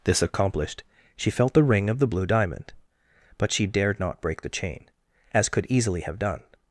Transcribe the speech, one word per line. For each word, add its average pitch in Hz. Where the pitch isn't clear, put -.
This -
accomplished, 87
she -
felt 123
the 156
ring 104
of 117
the 143
blue 95
diamond; 95
but 104
she 104
dared 101
not 90
break 80
the -
chain, -
as 104
could -
easily 113
have 82
done. 101